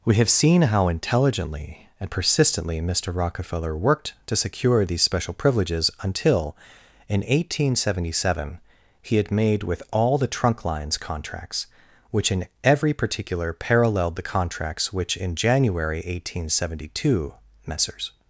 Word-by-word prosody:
We 115 - +3
have 115 -1 +5
seen 165 +9 +8
how 105 - +3
intelligently 85 - -2
and - - -9
persistently 80 -1 +3
Mister 90 +2 -2
Rockefeller 85 -2 -5
worked - - 0
to - - -2
secure 120 -5 +2
these 85 -1 -1
special 90 -2 +2
privileges 90 - +1
until, 95 -1 0 0.5
in 100 -1 -1
eighteen 140 0 0
seventy 90 -7 0
seven, 85 -3 -3 0.4
he 110 - -1
had 105 -1 0
made 105 0 +1
with 85 -1 -5
all 115 +6 +2
the 130 -4 -1
trunk 120 -1 -1
lines 80 -1 -2
contracts - - -7 0.4
which 105 -1 +1
in 90 -2 -3 0.2
every 145 +3 +4
particular 100 - -4
paralleled 105 -5 +1
the 95 - -8
contracts 85 -4 -3
which 90 -2 -2
in 90 -2 -6
January, 85 -7 +1
eighteen 90 -2 -7
seventy 80 -2 -2
two, - - 0 0.3
Messrs. - - -1
95 Hz, 140 wpm, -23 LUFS, 85-115 Hz, 0.5 s, seen